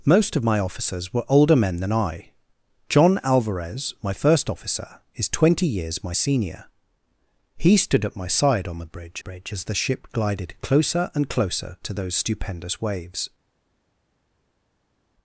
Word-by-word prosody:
Most 185 +8 +5
of - - 0
my 110 -2 +2
officers 95 -1 -4
were 120 -1 0
older 150 +4 +7
men 95 -9 +1
than 95 +4 -2
I. 100 -8 -3 0.6
John 175 +6 +6
Alvarez, 120 -3 -1
my 100 -3 -3
first 150 +8 +3
officer, - - -5
is - - -2
twenty 170 +3 +3
years 90 - -4
my 85 -2 -6
senior. 115 - -1 0.9
He 175 +7 +6
stood 180 - +3
at - - -7
my 90 -2 -8
side 110 0 +3
on 85 -1 -8
the 85 - -10
bridge 85 +2 -12
bridge 90 +1 -11
as 95 -3 -6
the 110 - -5
ship 130 +5 -2
glided 100 -5 -3
closer 155 +6 +2
and 145 -1 0
closer 95 -6 -3
to 105 - -7
those 95 -3 -4
stupendous 95 -5 -3
waves. 95 -5 -5
105 Hz, 155 wpm, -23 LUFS, 90-140 Hz, 0.9 s, older